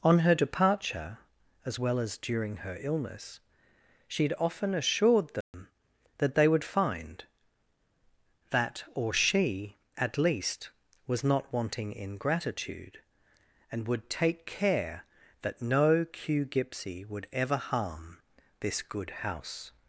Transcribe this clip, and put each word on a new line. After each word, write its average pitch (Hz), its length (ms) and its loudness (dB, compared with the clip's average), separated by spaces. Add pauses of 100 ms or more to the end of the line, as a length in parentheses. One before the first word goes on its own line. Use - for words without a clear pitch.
On 170 160 8
her 170 140 6
departure, 151 840 2 (440)
as 127 160 -6
well 123 220 0
as 113 160 -4
during 107 420 -4
her 92 220 -8
illness, 135 600 -6 (680)
she - 160 0
had 147 160 2
often 190 340 0
assured 202 600 4
them - 340 -10 (500)
that 139 180 2
they 156 120 8
would 160 160 4
find 85 600 -2 (1200)
that 120 340 -2 (100)
or 113 180 -2
she 104 640 0 (220)
at 127 200 -2
least 147 520 0 (360)
was 123 160 0
not 139 300 2
wanting 113 400 -2
in 101 240 -8
gratitude 98 840 -4 (720)
and 117 160 -6
would 117 220 -2
take 170 380 -2
care 101 580 -2 (380)
that 104 200 -6
no 151 440 4
q 147 400 -2
gipsy 101 600 -4
would 104 260 -8
ever 131 260 0
harm 85 640 -4 (400)
"this 104 200 -2
good 98 280 -8 (120)
house."" - 500 -8 (160)